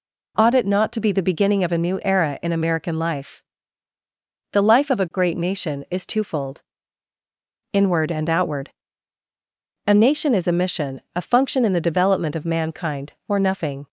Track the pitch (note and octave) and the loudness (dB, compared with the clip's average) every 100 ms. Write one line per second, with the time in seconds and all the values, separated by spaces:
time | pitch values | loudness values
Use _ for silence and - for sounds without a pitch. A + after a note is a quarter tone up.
0 | _ _ _ - A3+ B3+ G3+ G3+ G#3+ - | _ _ _ 2 4 4 2 0 0 0
1 | G#3+ F#3+ F3+ E3 G3+ G3+ F3 E3+ E3+ F#3+ | 0 0 0 0 2 2 0 0 0 -2
2 | - F#3+ D#3 C#3 E3+ E3 E3 D#3+ - D#3+ | 0 0 0 -2 -4 -2 0 -2 -4 -4
3 | E3 D3 C#3 - _ _ _ _ _ _ | -4 -4 -8 -20 _ _ _ _ _ _
4 | _ _ _ _ _ G3+ G3+ A#3+ D4 G#3+ | _ _ _ _ _ 0 4 4 4 -2
5 | F3+ - F3+ E3+ F3 F#3+ E3+ C#3+ - F#3 | -2 0 0 0 -4 -2 -4 -6 -6 -6
6 | - G#3+ G#3 D3+ C#3 C#3 _ _ _ _ | -4 -4 -2 -4 -6 -10 _ _ _ _
7 | _ _ _ _ _ _ _ G3 G3 E3+ | _ _ _ _ _ _ _ 0 2 2
8 | D#3 D#3 D#3 E3 F3 C#3+ C3+ _ _ _ | 0 -2 0 0 0 -4 -8 _ _ _
9 | _ _ _ _ _ _ _ _ - G#3 | _ _ _ _ _ _ _ _ 2 4
10 | A#3 D4 D4+ G#3+ F3 E3+ F3+ - C#3 C3+ | 4 2 0 0 0 0 -2 -2 -6 -6
11 | _ F3 - B3 C4+ C4+ A#3 F3+ E3 E3 | _ -10 2 2 2 0 0 2 0 0
12 | F#3+ F#3 D#3+ D#3 E3 E3 D#3+ - D#3+ C#3+ | 2 0 -2 -4 -2 -2 -2 -4 -6 -6
13 | C#3 _ - G3+ F#3+ F#3+ D3+ C#3 C#3+ | -10 _ -4 0 0 0 -4 -6 -10